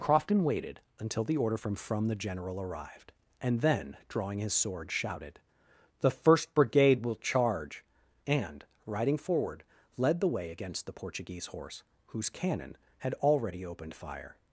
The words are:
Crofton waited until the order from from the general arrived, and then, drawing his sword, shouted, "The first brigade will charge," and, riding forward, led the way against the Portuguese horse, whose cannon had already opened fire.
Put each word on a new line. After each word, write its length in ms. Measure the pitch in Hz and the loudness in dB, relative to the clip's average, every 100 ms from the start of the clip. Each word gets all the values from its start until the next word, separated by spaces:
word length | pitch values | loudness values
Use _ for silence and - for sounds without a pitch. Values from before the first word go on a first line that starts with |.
Crofton 420 | - 151 - 208 | 4 4 4 2
waited 360 | 160 98 71 69 _ _ | 2 0 -4 -14 _ _
until 260 | 107 - | -4 -2
the 140 | 110 160 | 0 2
order 220 | 113 110 | 2 0
from 160 | 107 | -2
from 320 | 101 - 107 110 | -6 -4 -2 0
the 80 | |
general 440 | 107 104 92 90 92 | -2 -4 -6 -6 -6
arrived, 520 | 92 80 73 - - _ _ _ | -6 -8 -10 -16 -20 _ _ _
and 220 | 127 120 | -2 2
then, 360 | 151 131 139 - _ | 2 2 -2 -14 _
drawing 320 | 117 98 101 | -4 -2 -4
his 120 | 107 | -2
sword, 400 | - 107 90 85 | 0 -2 -4 -6
shouted, 480 | - 107 87 76 - _ _ _ _ _ _ | -4 -4 -6 -10 -16 _ _ _ _ _ _
"The 100 | 135 | 2
first 460 | - 160 160 - | 6 6 6 6
brigade 500 | - 131 143 139 120 | 2 4 6 6 6
will 120 | 117 113 | 2 -4
charge," 680 | - 131 120 92 73 - _ _ _ _ | 0 4 4 2 -4 -12 _ _ _ _
and, 400 | - 147 90 73 - _ | 0 0 0 -10 -18 _
riding 320 | - 104 120 147 | -6 0 0 0
forward, 480 | - 165 101 76 - _ _ - | 0 0 0 -6 -18 _ _ 0
led 240 | 127 170 | 0 2
the 100 | 185 | 0
way 220 | 110 85 | 0 -4
against 340 | 82 92 85 - | -8 -8 -8 -10
the 60 | |
Portuguese 540 | - 92 - 92 90 - | -10 -10 -10 -10 -10 -10
horse, 360 | 87 71 - _ _ _ | -10 -12 -14 _ _ _
whose 220 | 117 - | -6 -6
cannon 480 | - - 107 67 - _ _ | -4 -4 -4 -6 -16 _ _
had 140 | 131 | -8
already 500 | - 143 147 110 90 | 0 2 2 0 -6
opened 280 | 90 85 78 | -10 -10 -12
fire. 440 | - 78 69 69 - _ | -12 -12 -12 -14 -20 _